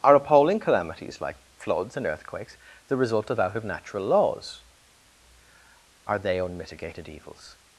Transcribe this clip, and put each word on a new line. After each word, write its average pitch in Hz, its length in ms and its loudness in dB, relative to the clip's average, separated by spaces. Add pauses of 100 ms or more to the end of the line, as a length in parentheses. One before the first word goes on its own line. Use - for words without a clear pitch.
Are 139 120 10
appalling 147 440 6
calamities, 90 600 -2
like 73 160 -8 (200)
floods 92 400 -2
and 120 80 -4
earthquakes, 90 500 -8 (320)
the 139 80 0
result 113 340 0
of 120 80 -2
out 95 180 0
of 110 100 -6
natural 95 400 -8
laws? 156 580 0 (1400)
Are 104 100 -2
they 95 220 -2
unmitigated 85 720 -10
evils? - 480 -20 (200)